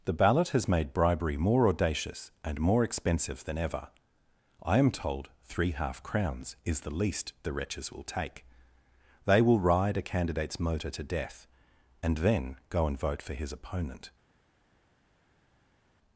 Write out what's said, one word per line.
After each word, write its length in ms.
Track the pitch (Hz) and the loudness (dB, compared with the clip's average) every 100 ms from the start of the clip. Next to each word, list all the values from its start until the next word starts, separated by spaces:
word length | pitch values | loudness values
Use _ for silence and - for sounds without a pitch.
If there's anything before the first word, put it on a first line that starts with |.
The 80 | - | -4
ballot 340 | 80 98 135 175 | 4 4 4 2
has 180 | 123 98 | 0 2
made 280 | 87 71 | 2 2
bribery 420 | - 85 82 82 71 | 2 2 4 0 0
more 320 | 90 123 113 | 2 4 4
audacious 640 | 82 85 76 - - - _ | 4 0 0 -8 -12 -18 _
and 160 | 80 73 | -8 0
more 260 | 82 113 | 2 2
expensive 600 | 117 - 95 82 - 67 | 2 -2 0 0 -2 -8
than 140 | - 78 | -8 -4
ever. 320 | 82 - - _ _ _ _ _ _ _ | -4 -6 -10 _ _ _ _ _ _ _
I 160 | - 104 | 0 4
am 140 | 139 | 4
told 360 | - 78 69 69 _ | 2 -4 -6 -8 _
three 300 | _ - 87 | _ -2 -2
half 300 | 76 71 67 | 0 -6 -6
crowns 540 | - 107 90 64 - - | -4 -2 -2 -4 -10 -10
is 180 | - 80 | -6 -4
the 120 | - | -4
least 400 | 76 104 - - _ | -4 -2 -4 -10 _
the 100 | 82 | -6
wretches 400 | 69 69 - - | -6 -6 -8 -10
will 120 | 73 | -12
take. 420 | 71 - 73 - - - _ _ _ _ _ _ - | -8 -6 -8 -10 -20 -20 _ _ _ _ _ _ 4
They 160 | 101 | 6
will 180 | 117 113 | 6 6
ride 380 | 87 87 101 98 | 6 4 4 -2
a 40 | |
candidate's 560 | - 92 85 80 78 - | -2 0 0 -2 -4 -2
motor 320 | 82 80 80 | -2 0 -4
to 140 | - | -8
death, 420 | 71 85 - - - _ _ _ _ _ | -4 -4 -4 -12 -20 _ _ _ _ _
and 160 | 82 78 | -2 2
then 380 | 87 107 65 67 _ | 2 2 -2 -10 _
go 160 | 90 80 | 0 0
and 120 | 69 | 0
vote 240 | 76 73 | -2 -4
for 120 | - | -8
his 180 | 71 71 | -8 -8
opponent." 580 | 69 - 90 78 64 - _ _ _ _ _ _ _ _ _ _ _ _ _ _ _ _ _ _ _ _ | -8 -8 -6 -6 -8 -18 _ _ _ _ _ _ _ _ _ _ _ _ _ _ _ _ _ _ _ _